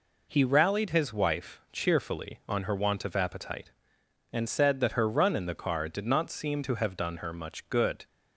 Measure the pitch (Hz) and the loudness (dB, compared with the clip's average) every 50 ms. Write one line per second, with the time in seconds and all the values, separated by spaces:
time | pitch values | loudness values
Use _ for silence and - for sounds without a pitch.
0 | _ _ _ _ _ _ - 147 135 123 135 147 165 190 202 208 220 185 151 165 | _ _ _ _ _ _ 2 2 4 6 6 6 6 4 2 -2 -2 2 2 2
1 | 147 117 107 104 98 85 80 82 - - - - _ _ - - - 180 175 143 | 2 2 0 2 2 2 2 0 -4 -12 -20 -20 _ _ -10 -2 2 4 4 4
2 | - - 90 - 101 - - - _ - 110 98 95 98 104 95 101 101 101 98 | 2 0 -4 -4 -4 -8 -12 -14 _ -4 -4 -2 0 -2 -2 2 2 2 2 0
3 | - 95 - 101 92 90 - 90 - - - - - - _ _ _ _ _ _ | -2 -2 0 0 0 0 -2 -8 -8 -8 -8 -8 -8 -14 _ _ _ _ _ _
4 | _ _ _ _ _ _ - 120 117 110 - - 147 143 135 131 127 113 - 123 | _ _ _ _ _ _ -4 -4 -2 -2 2 2 4 4 4 2 0 0 2 2
5 | 113 107 110 139 175 202 175 110 90 87 85 - - 95 85 80 78 80 - 104 | 0 2 2 2 2 2 2 0 -2 -2 -4 -4 -2 -2 -2 -2 -2 -4 -4 -6
6 | 101 113 131 151 165 - - - - 147 147 147 135 - 120 - 117 101 92 - | -2 0 0 0 0 -4 -8 -6 -4 -4 -2 -2 -2 -2 -2 0 -2 -2 -2 -4
7 | 90 85 85 82 - 85 82 85 82 80 - - _ _ - 120 117 95 76 - | -4 -4 -4 -6 -8 -8 -6 -6 -8 -8 -10 -12 _ _ 0 2 2 2 0 -4
8 | - _ _ _ _ _ _ | -12 _ _ _ _ _ _